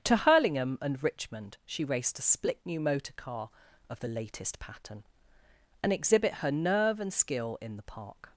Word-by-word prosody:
To 235 - +6
Hurlingham 150 - +5
and 140 -2 -4
Richmond 110 -8 -5
she 160 - -4
raced 130 -3 -1
a - - -11
split - - +3
new 165 -2 -5
motor 145 -2 -2
car 115 -3 -9 0.4
of - - -12
the 125 - -6
latest 115 -2 -6
pattern, 105 0 -15 0.8
and 200 - +2
exhibit 220 +3 +3
her 140 -2 -2
nerve 205 +8 +2
and 195 -2 -5
skill 115 -9 0
in 110 -2 -11
the 105 - -13
Park. - - -16
140 Hz, 170 wpm, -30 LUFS, -, 0.8 s, To